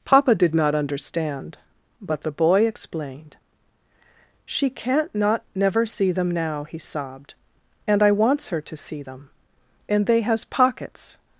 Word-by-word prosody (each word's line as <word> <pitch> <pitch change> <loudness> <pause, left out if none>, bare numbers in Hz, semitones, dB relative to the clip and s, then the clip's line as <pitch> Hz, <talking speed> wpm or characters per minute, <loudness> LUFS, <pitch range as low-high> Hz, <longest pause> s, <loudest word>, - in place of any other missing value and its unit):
Papa 270 -2 +6
did 175 -5 +2
not 150 -2 +3
understand, 145 0 -3 0.4
but 155 -2 -4
the 155 - -3
boy 175 +8 +4
explained. 155 -8 -7 1.1
"She 275 -2 0
can't 275 +4 -1
not 210 +2 +1
never 195 +4 +2
see 200 -4 0
them 180 -1 -1
now," 160 -3 -2
he 160 +2 -10
sobbed, 140 -3 -7 0.5
"and 210 -1 +3
I 205 0 +7
wants 230 +8 +2
her 165 -4 -3
to 155 - -10
see 150 0 -7
them, 135 0 -14 0.6
and 210 -1 +2
they 230 -1 +4
has 225 0 0
pockets!" 255 -1 -1
175 Hz, 145 wpm, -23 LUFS, 150-220 Hz, 1.1 s, I